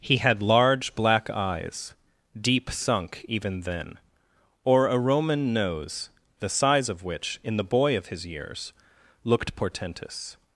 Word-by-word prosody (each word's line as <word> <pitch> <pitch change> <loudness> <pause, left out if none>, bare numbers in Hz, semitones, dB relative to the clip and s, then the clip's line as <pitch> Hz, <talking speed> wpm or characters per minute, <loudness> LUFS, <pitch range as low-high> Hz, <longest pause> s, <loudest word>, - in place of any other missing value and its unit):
He 135 - +4
had 115 -3 +3
large 125 +5 +5
black 110 0 +3
eyes, 95 -5 -5 0.5
deep 125 +3 +2
sunk - - -2
even 100 -4 -3
then, 85 -3 -8 0.7
or 130 +1 +6
a 125 - +2
Roman 140 0 +1
nose, 90 -9 -3 0.3
the - - -4
size 140 -3 +4
of 95 -4 -7
which 90 -2 -5
in 110 -1 -3
the 105 - 0
boy 130 +8 +3
of - - -4
his 90 -1 -9
years 80 -4 -10 0.5
looked - - +1
portentous. - - -7
110 Hz, 140 wpm, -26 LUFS, 95-130 Hz, 0.7 s, or